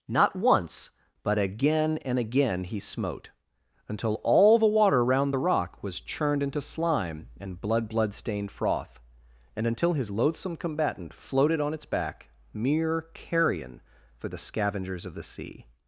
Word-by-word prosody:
Not -, -, +4 dB
once, -, -, +2 dB, 0.3 s
but 105 Hz, +1 st, +1 dB
again 150 Hz, +11 st, +1 dB
and 125 Hz, -2 st, -2 dB
again 115 Hz, -5 st, +1 dB
he 100 Hz, +3 st, -5 dB
smote, -, -, -6 dB, 0.6 s
until 105 Hz, +1 st, -2 dB
all 215 Hz, +3 st, +8 dB
the 225 Hz, -1 st, +5 dB
water 210 Hz, -, +5 dB
round 135 Hz, +2 st, +2 dB
the 135 Hz, -, +1 dB
rock 130 Hz, -, 0 dB
was 95 Hz, -5 st, -5 dB
churned 145 Hz, -2 st, -1 dB
into 140 Hz, +1 st, -2 dB
slime 140 Hz, -, -2 dB
and 95 Hz, -2 st, -10 dB
blood 115 Hz, +1 st, 0 dB
blood 110 Hz, -2 st, 0 dB
stained 100 Hz, -1 st, -4 dB
froth, -, -, -3 dB, 0.6 s
and 115 Hz, -, -1 dB
until 115 Hz, +10 st, +1 dB
his 130 Hz, -9 st, -2 dB
loathsome 160 Hz, -, 0 dB
combatant 150 Hz, -, -3 dB
floated 150 Hz, +4 st, +1 dB
on 145 Hz, +1 st, -1 dB
its 155 Hz, -1 st, -7 dB
back, -, -, -4 dB, 0.2 s
mere 160 Hz, +7 st, 0 dB
carrion 80 Hz, -, -1 dB, 0.4 s
for -, -, -7 dB
the -, -, -9 dB
scavengers 95 Hz, -4 st, -3 dB
of -, -, -9 dB
the -, -, -8 dB
sea. -, -, -10 dB
125 Hz, 155 wpm, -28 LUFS, 100-155 Hz, 0.6 s, all